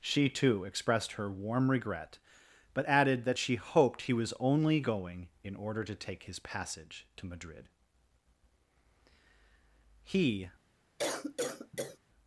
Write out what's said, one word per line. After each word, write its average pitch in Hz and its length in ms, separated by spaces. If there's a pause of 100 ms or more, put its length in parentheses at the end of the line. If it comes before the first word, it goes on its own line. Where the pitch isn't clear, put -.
She 143 260
too 117 340
expressed 107 500
her 101 180
warm 110 380
regret, 110 480 (560)
but - 140
added 135 380
that 127 120
she - 200
hoped - 480
he 127 100
was 113 260
only 156 400
going 90 480 (160)
in 101 120
order 107 280
to 98 120
take - 280
his 92 160
passage - 640 (120)
to - 80
Madrid. 82 420 (2250)
He 110 460 (1800)